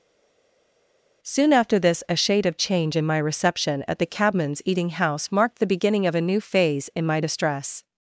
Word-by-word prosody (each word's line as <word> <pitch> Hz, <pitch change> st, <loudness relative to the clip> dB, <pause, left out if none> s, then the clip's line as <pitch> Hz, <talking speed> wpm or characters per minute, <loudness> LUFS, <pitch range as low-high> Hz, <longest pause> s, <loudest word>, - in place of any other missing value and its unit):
Soon 290 Hz, +2 st, +2 dB
after 230 Hz, -5 st, +4 dB
this 175 Hz, -3 st, +2 dB
a 175 Hz, -, 0 dB
shade 200 Hz, +3 st, +2 dB
of 170 Hz, -2 st, -1 dB
change 170 Hz, -6 st, 0 dB
in 155 Hz, -1 st, 0 dB
my 155 Hz, 0 st, 0 dB
reception 150 Hz, -2 st, -1 dB
at -, -, -4 dB
the 170 Hz, -, 0 dB
cabman's 180 Hz, -9 st, -1 dB
eating 180 Hz, -2 st, -1 dB
house 160 Hz, -2 st, -2 dB
marked 225 Hz, +4 st, +1 dB
the 220 Hz, -, +1 dB
beginning 200 Hz, 0 st, +1 dB
of 170 Hz, -, -2 dB
a 165 Hz, -, +1 dB
new 190 Hz, +5 st, 0 dB
phase 160 Hz, -9 st, 0 dB
in 165 Hz, -1 st, -2 dB
my 155 Hz, 0 st, 0 dB
distress. 155 Hz, -3 st, -3 dB
175 Hz, 185 wpm, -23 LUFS, 155-200 Hz, -, after